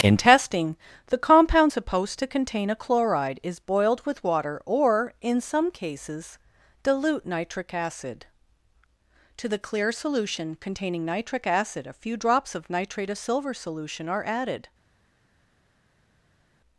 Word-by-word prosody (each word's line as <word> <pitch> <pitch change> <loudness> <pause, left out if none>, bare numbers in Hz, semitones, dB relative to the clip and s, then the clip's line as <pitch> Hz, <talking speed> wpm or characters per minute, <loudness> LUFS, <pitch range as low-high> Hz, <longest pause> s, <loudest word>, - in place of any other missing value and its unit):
In 105 0 +7
testing, 195 -11 +6 0.3
the 255 - +1
compound 315 0 +8
supposed 200 -3 -3
to 270 - -1
contain 245 -6 -2
a 220 - -1
chloride 205 - 0
is 175 0 -7
boiled 205 +5 +1
with 290 -1 -5
water, 155 -5 -1
or, 235 0 +2
in 240 +2 0
some 315 +7 -1
cases, 155 -1 -10 0.5
dilute 275 +2 +1
nitric 175 +1 -6
acid. 170 -1 -7 1.1
To 240 - -5
the 210 -1 -2
clear 210 +2 -1
solution 215 - -3
containing 185 -2 -6
nitric 220 +7 -4
acid 180 -4 0
a 130 - -13
few 230 +1 -7
drops 240 +2 +1
of 175 0 -10
nitrate 195 +3 -4
of 205 - -6
silver 265 +4 -2
solution 160 -4 -9
are 195 +3 -2
added. 235 +4 -4
205 Hz, 130 wpm, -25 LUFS, 170-250 Hz, 1.1 s, compound